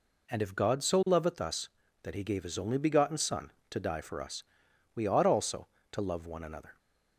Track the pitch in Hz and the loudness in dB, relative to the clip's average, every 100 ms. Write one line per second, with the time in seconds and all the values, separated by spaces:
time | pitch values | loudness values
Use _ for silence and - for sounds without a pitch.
0 | _ _ - 117 101 - 104 135 - 190 | _ _ -6 -4 -2 2 2 2 2 2
1 | 190 175 170 - 82 - - _ _ _ | 4 4 2 -2 -6 -6 -8 _ _ _
2 | - 90 98 98 85 82 98 135 151 151 | -8 -6 -2 -2 -2 -6 -2 0 4 4
3 | 143 156 - 90 69 _ _ 107 95 80 | 2 0 -2 -2 -6 _ _ -4 -2 -4
4 | - 76 69 - _ _ _ _ _ - | -6 -8 -8 -12 _ _ _ _ _ -4
5 | 104 120 190 120 - - - _ _ - | 2 4 6 4 2 -8 -12 _ _ -4
6 | 98 87 85 80 80 78 - - _ _ | -2 -4 -6 -10 -10 -12 -14 -20 _ _
7 | _ | _